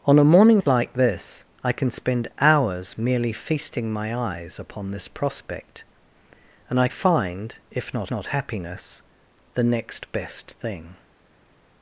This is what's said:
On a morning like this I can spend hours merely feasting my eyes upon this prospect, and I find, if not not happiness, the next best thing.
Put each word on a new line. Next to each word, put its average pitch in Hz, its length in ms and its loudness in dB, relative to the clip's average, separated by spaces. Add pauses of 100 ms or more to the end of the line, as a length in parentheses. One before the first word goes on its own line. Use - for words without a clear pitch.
On 143 120 8
a 147 60 8
morning 196 420 8
like 123 280 2
this 120 500 0 (200)
I 123 100 2
can 127 180 0
spend 123 360 -2 (120)
hours 127 580 2
merely 120 340 0
feasting 117 640 -4
my 107 220 -4
eyes 87 420 -6
upon 98 320 -10
this 98 180 -8
prospect, - 760 -8 (880)
and 127 100 2
I 127 100 4
find, 107 640 0 (160)
if - 240 -8
not 104 160 -4
not 107 160 -6
happiness, 90 760 -8 (520)
the 123 100 0
next - 480 -2
best - 380 -8 (100)
thing. 90 380 -10 (840)